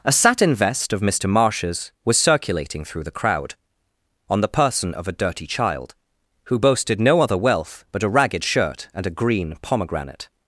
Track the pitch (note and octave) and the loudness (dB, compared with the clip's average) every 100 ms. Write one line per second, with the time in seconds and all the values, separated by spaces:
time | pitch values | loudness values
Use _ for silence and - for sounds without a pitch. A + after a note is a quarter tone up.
0 | - - A#3 B3 F3+ A#2 G2+ C3 - G2+ | 0 4 2 4 2 4 0 0 -4 0
1 | G2+ - F#2+ G#2+ A2 - F2 E2+ - _ | 0 0 0 4 2 0 -6 -6 -10 _
2 | - A#2 - D3+ - F2 C#2+ - D2+ E2 | 0 2 4 2 0 -4 -4 -10 -10 -10
3 | D#2 - A2+ E2 C#2 - _ _ _ _ | -10 -2 -2 0 -4 -14 _ _ _ _
4 | _ _ _ G2+ G#2 - C#3 - F2+ D#2+ | _ _ _ 0 0 2 2 0 -4 -6
5 | F2 F2 F#2+ - D#2 - A2 C#2+ B1 _ | -8 -4 -4 -4 -10 -2 -2 -2 -10 _
6 | _ _ _ _ - B2 C3+ B2+ - G#2+ | _ _ _ _ -4 2 4 2 -2 2
7 | A#2 E3+ C#3 F#2 B2 F#2+ D#2+ - _ G2 | 4 4 4 2 2 0 -2 -16 _ -4
8 | G2+ B2 C3+ F2+ - C3+ E2 B1+ - - | 0 2 2 -2 -2 0 0 -4 -12 -8
9 | F2+ E2+ A#2 G#2+ E2 D#2 - B2 F2 D#2 | -8 -2 0 0 -2 -8 -4 -4 -2 -6
10 | C#2 - - _ | -8 -14 -18 _